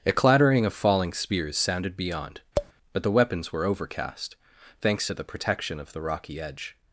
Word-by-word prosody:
A - - +4
clattering 135 -2 +7
of 100 - 0
falling 95 -4 +2
spears 80 -8 -2
sounded 90 0 0
beyond, 85 -6 -6 0.5
but - - -3
the 105 - +1
weapons 100 -8 +2
were 80 +1 -2
overcast, 100 0 -4 0.4
thanks 105 -2 +2
to - - -3
the - - -9
protection 75 -3 -3
of 75 - -15
the 80 - -9
rocky 80 0 -6
edge. - - -9
95 Hz, 175 wpm, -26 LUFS, 80-105 Hz, 0.5 s, clattering